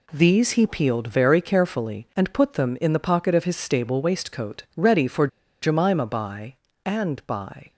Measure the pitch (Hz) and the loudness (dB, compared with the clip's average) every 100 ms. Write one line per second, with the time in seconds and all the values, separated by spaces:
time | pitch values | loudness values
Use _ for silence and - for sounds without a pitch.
0 | _ 143 170 196 240 - 220 - 143 117 | _ 2 4 4 2 2 0 0 0 0
1 | 117 131 127 165 - 196 180 - 113 104 | 0 2 4 4 4 2 2 -2 -6 -8
2 | - - 190 - 277 - 127 127 165 156 | -8 -2 -2 2 0 2 -2 0 0 0
3 | - 175 175 170 175 170 - 131 117 131 | 0 0 2 0 0 -6 -2 -2 0 -2
4 | 160 185 - - 104 - - - 208 175 | -2 -4 -6 -8 -8 -10 -14 0 2 4
5 | 127 - 147 _ _ _ 160 160 190 175 | 0 0 -2 _ _ _ -2 2 2 0
6 | 113 113 104 101 110 _ _ _ 202 214 | -2 -4 -6 -10 -14 _ _ _ -6 -4
7 | 190 135 - 107 98 - - | -4 -6 -6 -8 -8 -16 -20